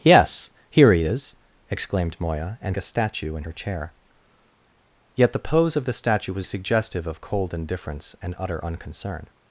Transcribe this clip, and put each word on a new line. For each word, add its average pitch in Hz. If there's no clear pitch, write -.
"Yes, 151
here 135
he 85
is!" 101
exclaimed -
Moya, 82
and 95
a 95
statue 82
in 78
her 80
chair. 80
Yet 123
the -
pose 165
of 135
the 123
statue 107
was 95
suggestive 92
of 80
cold 95
indifference 82
and 90
utter 87
unconcern. 85